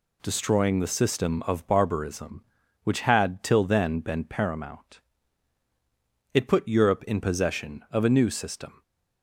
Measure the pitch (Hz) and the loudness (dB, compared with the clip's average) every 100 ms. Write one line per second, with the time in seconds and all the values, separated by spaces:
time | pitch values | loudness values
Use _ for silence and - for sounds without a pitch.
0 | _ _ 104 - - 104 98 95 90 - | _ _ -6 -6 0 2 2 0 -2 0
1 | 120 - 87 82 - 90 - 98 95 82 | -2 0 -2 -2 -4 -6 0 2 2 -2
2 | 76 - 76 - _ _ _ _ - 101 | -6 -12 -16 -16 _ _ _ _ -4 -2
3 | - 117 95 92 - 113 95 107 85 80 | 4 4 4 -2 2 2 4 2 2 -2
4 | - 80 82 - 98 78 71 71 _ - | -4 -6 -6 -4 -4 -4 -10 -14 _ -20
5 | _ _ _ _ _ _ _ _ _ _ | _ _ _ _ _ _ _ _ _ _
6 | _ _ _ 139 131 190 - 110 104 95 | _ _ _ -2 2 0 2 4 4 2
7 | - 104 98 90 87 - 78 73 _ 110 | -2 -4 -2 0 -2 -2 -10 -16 _ -2
8 | 113 131 113 - - - - _ _ _ | 2 4 2 -2 -10 -12 -16 _ _ _
9 | _ _ | _ _